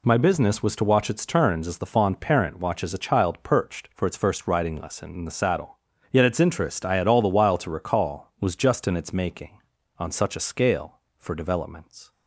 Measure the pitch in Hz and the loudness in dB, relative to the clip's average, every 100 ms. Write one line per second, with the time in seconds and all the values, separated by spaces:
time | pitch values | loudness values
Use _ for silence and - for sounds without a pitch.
0 | 117 120 160 175 104 104 104 - 104 104 | 4 4 4 4 2 2 -2 0 2 2
1 | - 104 - 170 131 80 82 - - 113 | 0 -8 -2 2 2 0 -4 -8 -2 2
2 | 101 95 - 147 80 85 87 85 90 - | 2 0 0 2 2 -2 -4 -4 -6 -8
3 | - 135 90 - - 131 - - - - | 0 2 2 -2 0 0 0 -14 -18 -4
4 | 92 - 101 - - 87 85 76 76 - | -4 0 -2 -2 -2 0 0 -6 -12 -14
5 | 82 87 85 - 95 85 - - _ _ | -12 -10 -10 -4 -2 -2 -6 -20 _ _
6 | _ 131 123 113 175 - 78 - 95 95 | _ 4 4 4 2 2 -4 -4 -2 0
7 | 95 120 104 98 104 90 - 80 - 113 | 4 4 4 4 4 2 -4 -8 -2 0
8 | 80 73 - _ 98 - 131 120 - 87 | 0 -6 -16 _ -4 0 0 0 -2 -4
9 | - 92 90 - - - _ _ _ _ | -4 -4 -4 -8 -18 -18 _ _ _ _
10 | 87 - 101 - - - 127 87 76 _ | -8 -2 -2 -2 -8 0 2 2 -4 _
11 | _ _ - 80 82 90 - 80 - - | _ _ -8 -6 -2 -2 -4 -14 -20 -20
12 | - _ | -20 _